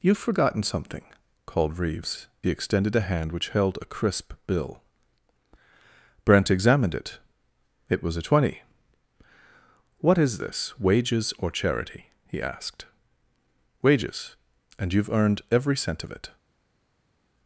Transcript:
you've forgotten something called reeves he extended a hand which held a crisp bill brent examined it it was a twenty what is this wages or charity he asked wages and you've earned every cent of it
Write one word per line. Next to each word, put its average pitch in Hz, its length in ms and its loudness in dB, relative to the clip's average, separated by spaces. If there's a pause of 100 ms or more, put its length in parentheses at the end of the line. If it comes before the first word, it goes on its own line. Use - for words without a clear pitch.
you've 196 160 4
forgotten 143 460 0
something - 420 -6 (400)
called 80 320 -2
reeves - 500 -6 (140)
he 90 100 0
extended 104 460 0
a 101 100 0
hand 82 240 -2
which - 240 -8
held 98 260 2
a - 60 -16
crisp - 460 -6 (120)
bill 80 380 -4 (1400)
brent 101 260 6
examined 104 420 4
it - 260 -10 (720)
it 92 140 0
was 85 140 -4
a 85 40 -4
twenty 139 400 2 (1400)
what 180 180 4
is 135 200 2
this - 400 -10
wages 113 600 2
or 90 100 -2
charity - 600 -4 (180)
he - 140 -6
asked - 460 -10 (920)
wages 127 540 0 (420)
and 92 160 -4
you've 104 160 2
earned 107 400 2
every 135 280 0
cent - 260 -6
of - 80 -14
it - 200 -16 (1160)